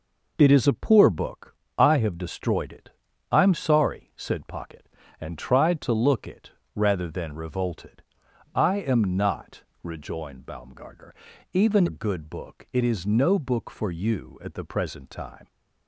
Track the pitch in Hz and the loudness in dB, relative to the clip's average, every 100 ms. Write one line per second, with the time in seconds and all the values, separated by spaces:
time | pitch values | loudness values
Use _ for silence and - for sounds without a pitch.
0 | _ _ _ - 143 139 139 123 - 220 | _ _ _ 4 6 6 4 0 4 6
1 | 139 80 80 - - _ _ - 135 151 | 6 4 -6 -8 -20 _ _ 2 4 4
2 | 110 85 90 - 123 95 76 - - _ | 0 -2 -8 -4 -2 0 -2 -12 -20 _
3 | _ _ _ 131 190 175 - 151 117 57 | _ _ _ 2 4 2 2 2 2 -4
4 | _ - - 87 - - - - _ _ | _ -18 -6 -6 -6 -12 -12 -20 _ _
5 | - _ 80 82 - 127 160 170 - 110 | -20 _ -10 -10 0 2 2 -2 -2 0
6 | 127 135 - - - _ _ - 104 95 | 2 0 -4 -16 -20 _ _ -2 0 0
7 | 87 87 80 73 80 92 92 85 - - | -2 -6 -6 -8 -8 -4 -4 -6 -16 -20
8 | _ _ _ _ _ 120 160 202 135 123 | _ _ _ _ _ 0 0 0 0 2
9 | 98 92 101 71 - - _ _ 87 82 | 2 0 0 -2 -10 -20 _ _ -10 -10
10 | 76 82 76 65 64 69 64 - - - | -8 -8 -8 -12 -14 -14 -14 -18 -18 -18
11 | - - - - _ 180 214 202 175 78 | -20 -20 -20 -20 _ 0 2 4 2 0
12 | 107 90 76 85 71 _ - 127 120 107 | -4 -4 -6 -12 -12 _ -4 -2 0 0
13 | 95 110 143 196 127 120 - - 101 85 | 0 2 2 0 0 -4 -4 -6 -4 -2
14 | 104 101 65 67 92 - 80 - 87 80 | -2 -2 -6 -12 -10 -10 -6 -4 -4 -8
15 | 67 - 69 - - _ _ _ | -14 -12 -12 -14 -20 _ _ _